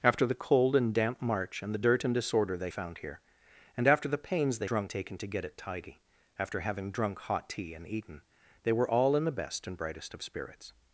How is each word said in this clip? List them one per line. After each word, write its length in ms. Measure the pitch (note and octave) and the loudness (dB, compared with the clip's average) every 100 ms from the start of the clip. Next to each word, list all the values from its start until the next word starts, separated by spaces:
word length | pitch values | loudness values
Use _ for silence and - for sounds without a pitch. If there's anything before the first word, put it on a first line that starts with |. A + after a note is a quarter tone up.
After 220 | B2 - | 4 4
the 100 | B2 | 2
cold 400 | B2+ - C3+ C3 | 0 4 6 6
and 200 | C3+ A#2+ | 4 4
damp 260 | G#2+ A2+ B2+ | 2 2 0
march 400 | A#2 G2+ F2+ - | -2 0 -2 -6
and 140 | G#2 | -4
the 60 | G#2+ | 2
dirt 260 | A#2 B2 B2+ | 4 4 4
and 80 | |
disorder 420 | A#2+ - A2+ G2 F2+ | 0 2 2 2 -2
they 140 | F2+ | -4
found 280 | F#2+ F2 E2+ | -4 -8 -8
here, 220 | D2+ C#2+ _ _ _ - - - | -10 -12 _ _ _ -20 -10 2
and 100 | B2 | 4
after 220 | D3 C#3+ | 6 2
the 100 | C#3+ | -4
pains 400 | - E3+ C#3 A2 | -2 0 2 0
they 120 | |
drunk 260 | G2+ A2 G2 | 0 0 -2
taken 300 | G2+ F#2 F#2 | -6 -6 -8
to 80 | G2+ | -4
get 180 | G2 | -4
it 140 | F2 - | -6 -10
tidy, 420 | - F2+ E2 - _ _ _ - | -8 -8 -10 -20 _ _ _ -6
after 220 | G2 G2 | -4 -2
having 320 | F#2+ G2+ G2 | -4 -4 -4
drunk 260 | G2 G#2+ F#2+ | -2 -2 -4
hot 320 | - F#2+ - | -4 -4 -4
tea 240 | - E2+ | -10 -8
and 140 | D#2+ E2+ | -10 -6
eaten, 340 | A2 - D#2 _ _ _ _ | -8 -8 -18 _ _ _ _
they 100 | A#2 | 0
were 180 | A2+ B2 | 2 2
all 260 | A#2 C3+ D3 | 4 4 2
in 80 | |
the 80 | D#3+ | 0
best 340 | A#2+ D2 - - | -4 -6 -8 -8
and 120 | F2 | -6
brightest 360 | D#2+ D#2 - | -6 -6 -12
of 80 | - | -12
spirits. 520 | - D#2+ C2+ - - _ _ | -10 -10 -10 -12 -20 _ _